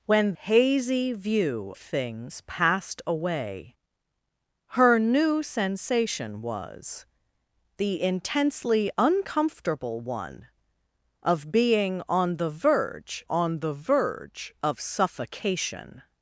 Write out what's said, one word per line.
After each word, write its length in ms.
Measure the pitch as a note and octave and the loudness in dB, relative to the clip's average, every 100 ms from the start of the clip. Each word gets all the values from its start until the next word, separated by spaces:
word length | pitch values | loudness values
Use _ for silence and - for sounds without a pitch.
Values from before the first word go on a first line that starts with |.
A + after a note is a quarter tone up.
| - | 4
When 300 | G#3+ G#3 E3+ | 4 4 -2
hazy 720 | - A3+ C4 C#4 A#3+ C4 B3+ | 4 6 6 2 2 0 0
view 600 | A3 G3 A3 E3 A#2 G2 F#2 | -4 0 2 2 -2 -6 -12
things 640 | - D3 B2 A2+ A#2+ - - | -4 -4 -4 -6 -10 -14 -14
passed 560 | - E3 F#3+ - - - | 0 2 2 -4 -10 -4
away, 680 | E3 F3 D#3+ A2 F#2+ A2 _ _ _ _ _ _ _ _ _ _ | -4 -2 -2 -4 -8 -14 _ _ _ _ _ _ _ _ _ _
her 300 | - B3+ A3+ | 4 6 6
new 440 | A3 C4 D#4 D#4 | 4 4 2 0
sensation 1000 | D4+ - F#3+ F#3+ - A#3+ A3+ - A2 G#2 | -2 -2 -2 -2 -2 0 0 -4 -6 -6
was, 640 | A#2 G#2+ E2+ G#1 - - - _ _ _ _ _ _ - | -6 -6 -8 -12 -14 -14 -16 _ _ _ _ _ _ -4
the 240 | G#3 F#3 | -2 0
intensely 920 | F#3 F#3 - C#4+ C#4+ - B3 A3 G3+ - | 0 0 -2 0 0 0 0 0 0 2
uncomfortable 1040 | A#3+ F#4+ F#4+ - D#4 - - D3+ B2 A2+ | 2 2 0 0 0 -2 -4 -4 -4 -6
one 460 | A#2+ A#2 D#2+ C2 - _ _ _ _ _ _ _ | -6 -6 -8 -12 -20 _ _ _ _ _ _ _
of 300 | D#3 E3+ D3+ | 0 0 2
being 500 | A3 A#3+ G#3+ G3 F#3 - | 2 4 4 2 -2 0
on 300 | F3+ F3+ E3+ | 2 2 0
the 120 | E3+ | -2
verge 760 | D#3 C#4+ B3+ A2+ D#2 - - - | 2 2 4 0 -6 -12 -14 -2
on 320 | E3+ E3+ D#3+ | 0 0 0
the 120 | D#3 | -4
verge 800 | C#3+ D#3 C#4 D3+ - D2+ - - _ | -6 0 2 2 -4 -12 -14 -16 _
of 180 | D3+ C3+ | -4 -2
suffocation. 1200 | - - F#3 - A#2 - G3+ F#3 - - - B2+ _ _ | -6 0 0 -2 -10 -6 -4 -2 -4 -8 -14 -20 _ _